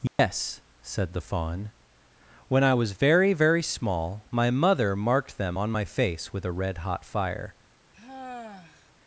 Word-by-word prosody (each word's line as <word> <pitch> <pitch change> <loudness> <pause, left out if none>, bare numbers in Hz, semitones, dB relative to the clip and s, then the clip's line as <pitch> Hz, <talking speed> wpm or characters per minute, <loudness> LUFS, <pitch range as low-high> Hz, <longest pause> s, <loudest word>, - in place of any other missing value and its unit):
"Yes," - - 0 0.2
said 80 +9 -4
the 90 - -4
fawn. 90 +4 -5 0.8
"When 135 +1 +4
I 135 -1 +6
was 115 -5 +1
very, 175 - +5
very 160 0 +4
small, 100 - -3
my 120 0 +2
mother 125 - +3
marked 120 +7 0
them 95 -2 -3
on 105 +3 -2
my 110 -2 -1
face 85 0 -2
with 100 - -6
a 90 - -2
red 95 0 -4
hot 90 0 -5
fire. - - -5
105 Hz, 145 wpm, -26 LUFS, 90-130 Hz, 0.8 s, I